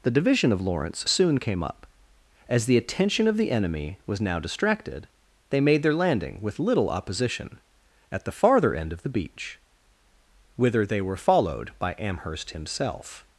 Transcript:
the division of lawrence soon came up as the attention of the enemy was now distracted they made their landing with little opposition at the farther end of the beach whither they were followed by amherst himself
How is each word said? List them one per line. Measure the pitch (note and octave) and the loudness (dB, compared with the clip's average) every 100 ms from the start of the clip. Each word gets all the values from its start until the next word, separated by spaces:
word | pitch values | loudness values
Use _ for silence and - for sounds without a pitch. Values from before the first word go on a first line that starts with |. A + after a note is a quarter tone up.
the | C3 | 2
division | A#2+ G3+ C4+ C#3 | 2 2 2 2
of | F#2+ | 2
lawrence | F#2+ E2+ D#2+ - - | 0 -2 -4 -6 -4
soon | - F3+ C3+ | 2 2 2
came | - F2+ | 0 -2
up | D#2 - - _ _ _ _ _ - | -4 -8 -20 _ _ _ _ _ -2
as | A#2+ | 0
the | A2+ A#2+ | 4 2
attention | - - G3+ - A3 | 2 0 0 2 2
of | G#3+ | 2
the | A3+ | 0
enemy | A#2 F#2 D#2 D2 G2 | 2 0 -2 -6 -8
was | - G2 | -6 -2
now | G#2 F2 | -2 -2
distracted | D#2 - G#3 G#3+ - C2 - _ _ _ _ | -4 -2 0 0 -4 -12 -16 _ _ _ _
they | C#3 | 2
made | C#3+ D3+ | 4 4
their | D#3 | 4
landing | D3+ F3+ A#2 C#2 G1+ | 2 2 2 -2 -6
with | G#2+ - | -6 -2
little | G3 A3 G2+ | 0 2 2
opposition | F2 - G2 B2 - - - _ _ _ _ _ | -2 -4 -2 -2 -4 -10 -16 _ _ _ _ _
at | - | -8
the | - | -8
farther | - G#3+ C4 C3 | 2 4 6 4
end | C#2 D#2+ | 0 -6
of | E2+ | -6
the | C#3+ | -4
beach | A#2 E2 - - - _ _ _ _ _ _ _ _ _ - | -4 -4 -10 -16 -16 _ _ _ _ _ _ _ _ _ 0
whither | A#2+ A2+ G2+ | 2 2 0
they | G#2+ | -2
were | F#2+ F#2+ | -4 -2
followed | - F3+ F#2 A#1+ - - | 2 4 2 -4 -10 -6
by | F2+ - | -6 -4
amherst | G#2 F2 E2 D#2+ - | -6 -6 -8 -10 -10
himself | E2 D2+ - C3+ - - - _ | -12 -10 -6 -6 -6 -14 -20 _